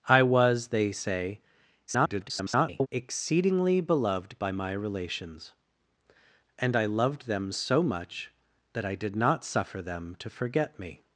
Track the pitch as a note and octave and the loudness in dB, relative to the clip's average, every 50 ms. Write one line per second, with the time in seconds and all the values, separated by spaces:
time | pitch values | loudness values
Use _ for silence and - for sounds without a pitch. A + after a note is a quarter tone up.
0 | _ - C3 C3 C3 B2+ B2+ B2 B2 B2 B2 A#2+ A#2 - A#2+ A2 G#2+ G#2 F#2+ - | _ 6 6 8 8 6 6 6 6 6 4 2 -2 -2 0 2 2 0 0 -4
1 | - G#2+ F#2+ F#2 F2+ F#2 G#2 - _ _ _ _ _ _ _ _ _ - - B2 | -4 -2 -2 -2 -2 -4 -6 -8 _ _ _ _ _ _ _ _ _ -2 2 2
2 | C#3+ - G#2 G2 - - - - G2 F#2+ - B2+ D#3+ D#3 - - C3+ - - B2+ | 2 2 0 -6 -6 -6 -6 -6 -4 0 2 2 2 2 0 -4 -4 -2 -2 -6
3 | B2+ - - - - - D#3 E3+ F3+ G3 F#3+ F3+ F3+ F#3 F#3 F#3 E3+ F3+ E3+ D3 | -6 -6 -10 -8 -4 0 0 2 2 2 2 2 2 4 2 2 2 2 0 2
4 | A#2 G2+ F#2+ F#2 F#2 - - _ G2 G2 F#2+ F#2+ F#2+ F#2 F#2+ G2+ G#2 G#2+ G2 G2 | 2 0 0 -2 -4 -8 -8 _ -4 -4 -2 -4 -4 -4 -4 -4 -4 -4 -4 -4
5 | F2+ E2 - - F#2 E2 D#2+ D#2+ - - _ _ _ _ _ _ _ _ _ _ | -6 -6 -8 -8 -10 -12 -14 -16 -18 -20 _ _ _ _ _ _ _ _ _ _
6 | _ _ _ _ _ _ _ _ _ _ _ - B2+ B2+ A#2+ A#2 A2 G#2 G#2+ A2 | _ _ _ _ _ _ _ _ _ _ _ -2 0 2 2 2 2 2 2 2
7 | A#2+ C3+ C#3+ C#3 - B2 G#2 G2 G2 G2 F#2+ - - - B2+ D3+ F3+ D#3 F#2+ F2 | 2 0 0 -4 -4 -4 -2 -2 -2 -4 -6 -6 -2 2 2 2 2 0 -2 -4
8 | F2+ - - - - - _ _ _ _ _ _ _ _ _ A#2+ G2+ G2 G2 F#2 | -8 -10 -12 -14 -14 -16 _ _ _ _ _ _ _ _ _ -6 -4 -4 -4 -4
9 | A2 G#2 G2 G#2+ A#2 C3 D#3+ - - - - A#2 G2 - - G2 E2+ F2+ F2 E2+ | -6 -4 -2 2 2 2 2 0 -4 -2 -2 -2 -2 -2 -8 -8 -6 -6 -6 -6
10 | E2+ E2+ F2+ _ - A2+ - - B2 A#2+ B2 D3+ D3+ - _ - F#2+ E2 D2+ - | -8 -10 -12 _ -14 -14 -8 -6 -6 -2 0 -2 -2 -2 _ -12 -12 -12 -12 -16
11 | _ _ _ | _ _ _